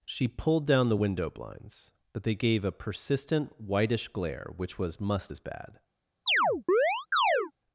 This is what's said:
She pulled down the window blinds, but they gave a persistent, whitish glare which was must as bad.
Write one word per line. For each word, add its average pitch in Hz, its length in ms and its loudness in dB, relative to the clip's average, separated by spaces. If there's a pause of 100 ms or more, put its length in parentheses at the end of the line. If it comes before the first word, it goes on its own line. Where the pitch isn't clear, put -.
She - 220 -2
pulled 156 380 0
down 131 240 4
the 107 80 4
window 92 340 0
blinds, - 640 -16 (200)
but 101 120 -8
they 110 100 0
gave 110 300 2
a 95 80 0
persistent, - 880 -4
whitish 107 480 0
glare 80 480 -6
which 90 220 -6
was 87 220 -4
must 101 340 -2
as 71 100 -10
bad. - 400 -12 (1900)